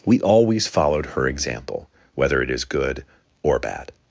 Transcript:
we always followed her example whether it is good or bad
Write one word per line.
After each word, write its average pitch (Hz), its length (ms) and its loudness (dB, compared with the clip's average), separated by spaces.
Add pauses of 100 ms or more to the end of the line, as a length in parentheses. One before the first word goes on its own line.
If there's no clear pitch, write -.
we 113 180 4
always 110 460 4
followed 76 400 0
her 67 200 -2
example 60 600 -8 (260)
whether 69 260 0
it 62 80 -2
is 62 160 -4
good 67 380 -4 (400)
or 69 160 2
bad 50 320 -8 (180)